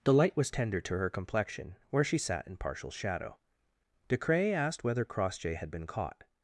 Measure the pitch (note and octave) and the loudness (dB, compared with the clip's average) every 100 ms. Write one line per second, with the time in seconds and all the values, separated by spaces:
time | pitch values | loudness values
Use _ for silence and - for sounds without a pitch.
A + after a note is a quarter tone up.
0 | - C3+ E3 - C#3 - A#2 F#2+ - F#2 | 8 6 6 2 0 0 0 -2 -2 0
1 | F#2 - F#2 A2 G2+ - - F2 _ C3+ | 0 -2 -2 -2 -2 -6 -12 -14 _ 0
2 | D3 D#3+ - F2 - F2+ C#2 C2+ C2+ - | 2 0 0 -4 -6 -6 -4 -4 -10 -6
3 | G2+ E2+ G#1+ - _ _ _ _ _ _ | -4 -4 -6 -12 _ _ _ _ _ _
4 | _ B2 - E3 G3+ F#3 D3 - A#2+ A#2 | _ 0 2 2 4 2 0 0 -2 0
5 | A2+ - F#2+ - E2+ E2 E2 E2 D#2+ - | -2 0 0 0 -4 -4 -6 -8 -6 -4
6 | F2 - - _ | -6 -8 -20 _